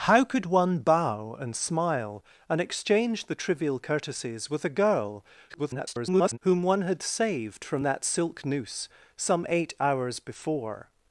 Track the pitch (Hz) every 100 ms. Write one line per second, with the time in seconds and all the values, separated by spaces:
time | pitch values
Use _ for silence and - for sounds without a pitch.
0 | - 226 262 262 175 185 180 175 113 165
1 | 156 104 107 120 127 113 - 165 170 139
2 | 107 104 _ - _ 165 175 - - 208
3 | 233 220 - 160 - 160 156 131 - 151
4 | 151 - 123 113 - 151 175 139 208 175
5 | 104 104 _ - - - 143 127 - -
6 | - 185 190 120 190 180 180 196 180 190
7 | - - 226 156 110 - - 139 139 135
8 | - - 170 - 139 143 113 - - -
9 | - - - 175 170 170 156 - 139 135
10 | 123 117 - - - 151 110 101 - _
11 | _